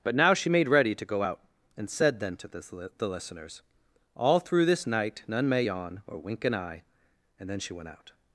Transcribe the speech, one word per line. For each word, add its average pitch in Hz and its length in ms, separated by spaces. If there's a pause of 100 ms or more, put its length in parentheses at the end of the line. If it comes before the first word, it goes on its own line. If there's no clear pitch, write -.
But 120 120
now 165 180
she - 160
made 170 180
ready 123 280
to - 100
go 101 180
out, 95 200 (360)
and 104 120
said 143 300
then 95 180
to - 100
the 87 520
the 107 100
listeners: 85 540 (520)
"All 143 240
through 175 260
this 170 220
night 110 400
none 123 220
may 127 140
yawn 92 460
or 82 120
wink 98 260
an 123 100
eye." 87 280 (560)
And 95 120
then 98 100
she 95 140
went 82 140
out. - 240 (220)